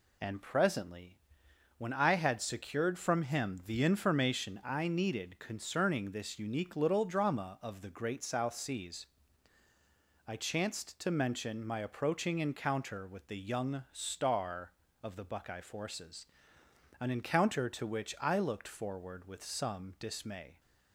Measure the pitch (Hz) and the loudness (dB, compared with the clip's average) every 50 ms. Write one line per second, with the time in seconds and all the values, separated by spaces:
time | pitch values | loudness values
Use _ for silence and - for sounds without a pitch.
0 | _ _ _ _ 104 101 101 98 - - - 131 175 196 180 - 95 87 87 87 | _ _ _ _ -6 -4 -4 -6 -8 0 4 4 4 6 4 0 -6 -6 -10 -14
1 | 90 90 - _ _ _ - _ _ - - _ _ _ _ _ 117 117 131 131 | -14 -16 -20 _ _ _ -20 _ _ -20 -20 _ _ _ _ _ -4 -2 2 6
2 | 143 160 185 180 160 143 120 107 - - 127 113 - - - 143 160 180 180 175 | 6 6 6 6 4 2 2 2 -2 -4 -4 -6 -6 -2 0 2 2 2 2 2
3 | - - 170 170 160 127 156 151 113 98 92 90 90 107 110 117 139 165 196 202 | 4 4 4 4 4 2 2 2 2 2 -2 -4 -4 -2 2 4 6 6 6 6
4 | - 202 165 143 131 127 123 - - 104 95 104 - - 131 147 165 170 170 170 | 4 4 6 6 6 4 2 0 -4 -6 -8 -8 -6 -4 -2 0 0 2 2 2
5 | 190 196 147 104 90 90 92 _ - - 113 107 - - - 160 185 196 160 117 | 2 2 2 0 -4 -6 -10 _ -8 -8 -8 -6 -6 -2 0 2 4 4 2 2
6 | 98 98 95 107 101 - - - 107 104 117 151 180 175 - 151 147 160 185 208 | 0 -2 -4 -6 -6 -6 -6 -4 -4 -2 0 -2 -2 -2 0 2 4 4 6 4
7 | 220 180 170 196 202 208 160 110 95 92 98 - - 113 101 95 95 101 85 - | 2 2 2 2 2 4 2 0 -2 -6 -8 -8 -8 -8 -8 -8 -12 -12 -8 -2
8 | 117 117 131 139 - - - 120 117 120 - - - - 135 110 90 85 85 - | -2 -2 -2 -2 -4 -2 0 2 2 2 0 -4 -6 -4 -4 -4 -4 -8 -10 -12
9 | - _ _ _ _ _ _ _ _ _ _ _ _ _ _ _ _ _ _ _ | -14 _ _ _ _ _ _ _ _ _ _ _ _ _ _ _ _ _ _ _
10 | _ _ _ _ _ - 110 107 - - - 160 180 214 - - - - - _ | _ _ _ _ _ -8 -6 -4 -2 0 2 2 2 2 0 -4 -10 -10 -14 _
11 | - 185 170 156 131 123 120 - - 117 110 113 113 110 113 110 104 101 - - | 0 2 4 4 4 4 2 -2 -4 -4 -4 -4 -2 -2 -2 -2 -2 -4 -2 0
12 | 143 147 165 165 - 175 170 165 156 147 135 - - 147 135 135 127 - 107 98 | 2 2 2 2 0 0 0 2 0 0 -2 0 0 2 2 2 0 -4 -8 -8
13 | 95 92 95 95 - - 104 98 95 101 120 123 127 135 139 135 123 _ - - | -8 -10 -12 -12 -8 -8 -8 -6 -2 -2 0 0 0 -2 -2 -4 -8 _ -12 -8
14 | - - - - 143 131 123 101 92 90 87 90 90 - _ _ _ _ _ _ | -8 -8 -2 2 4 4 4 4 0 -2 -4 -6 -8 -12 _ _ _ _ _ _
15 | - 110 90 104 101 90 110 98 - - 90 90 - - - 104 104 - - - | -10 -10 -8 -8 -8 -6 -6 -6 -6 -8 -10 -10 -10 -10 -8 -8 -6 -6 -8 -10
16 | 87 82 - - - _ _ - - - - - - _ _ _ - - - - | -12 -12 -14 -16 -16 _ _ -20 -20 -20 -20 -20 -20 _ _ _ -20 -20 -10 -4
17 | 123 127 127 120 117 - - 131 - 113 - 139 127 117 - - 123 107 110 110 | -2 -2 0 -2 -2 2 4 6 6 6 4 2 0 0 -2 -4 -4 -2 -2 -2
18 | 104 - - - - 147 175 202 196 147 107 - - - - - 113 101 95 92 | -4 -4 -8 -2 0 2 2 4 2 0 -2 -4 -6 -14 -10 -6 -6 -6 -4 -6
19 | 87 92 92 92 92 95 95 - - - - - 139 120 104 92 92 95 90 _ | -8 -8 -10 -10 -10 -12 -12 -12 -10 -8 -4 -2 -2 -2 -2 -4 -8 -10 -10 _
20 | - 110 - - - 110 101 92 80 - 87 _ _ _ _ _ _ _ | -8 -6 -6 -6 -8 -8 -8 -8 -10 -14 -18 _ _ _ _ _ _ _